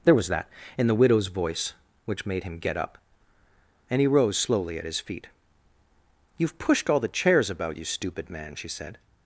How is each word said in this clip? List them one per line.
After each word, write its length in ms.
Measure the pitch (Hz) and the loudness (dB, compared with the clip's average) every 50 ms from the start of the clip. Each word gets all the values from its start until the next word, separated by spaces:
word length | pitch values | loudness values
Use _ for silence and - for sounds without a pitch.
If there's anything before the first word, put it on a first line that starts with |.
| _ | _
There 120 | 170 160 | 6 6
was 120 | 117 98 | 6 4
that 220 | 90 85 78 - _ - - - - - | 0 -4 -4 -4 _ -18 -20 -20 -12 -4
in 100 | - 120 | 0 2
the 80 | 117 110 | 2 6
widow's 320 | 107 127 127 117 107 101 | 6 6 6 6 4 2
voice 460 | 92 90 95 87 82 82 - - - - _ _ _ _ _ _ | -2 -4 -4 -4 -2 -4 -4 -8 -8 -10 _ _ _ _ _ _
which 200 | - 101 - - | -8 -8 -6 -6
made 180 | 104 95 92 87 | -4 -6 -4 -6
him 140 | 90 85 | -6 -12
get 200 | 85 85 87 78 | -6 -6 -4 -4
up, 200 | 85 - - _ - _ _ _ _ _ _ _ _ _ _ _ _ _ _ _ _ _ _ | -4 -6 -6 _ -20 _ _ _ _ _ _ _ _ _ _ _ _ _ _ _ _ _ _
and 120 | 127 131 | 0 0
he 60 | 139 | 2
rose 300 | 139 139 143 127 104 98 | 4 4 4 4 4 0
slowly 400 | - - - 123 101 90 82 82 | -2 0 0 0 0 0 -4 -6
at 80 | 80 80 | -8 -8
his 140 | 82 80 - | -8 -10 -10
feet. 280 | - - 92 - - - _ _ _ _ _ _ _ _ _ _ _ _ _ _ _ _ _ _ _ _ _ | -10 -10 -12 -12 -12 -20 _ _ _ _ _ _ _ _ _ _ _ _ _ _ _ _ _ _ _ _ _
"You've 200 | - 165 156 - | -4 -4 -4 -4
pushed 320 | _ - - 294 - - - | _ 0 0 0 2 2 0
all 100 | 151 139 | 0 0
the 80 | 117 | 0
chairs 420 | 104 - - - 180 185 156 113 92 | -2 -4 0 2 4 4 4 4 2
about, 280 | 95 80 85 80 78 | -4 -6 -6 -6 -6
you 80 | - 80 | -8 -8
stupid 440 | - - - 104 92 - - 73 - | -8 -6 -6 -6 -6 -6 -8 -10 -10
man," 260 | 82 78 76 76 73 | -12 -12 -12 -12 -12
she 120 | - - | -14 -12
said. 300 | 82 - - 78 76 117 - _ _ _ _ _ | -12 -12 -10 -12 -14 -14 -18 _ _ _ _ _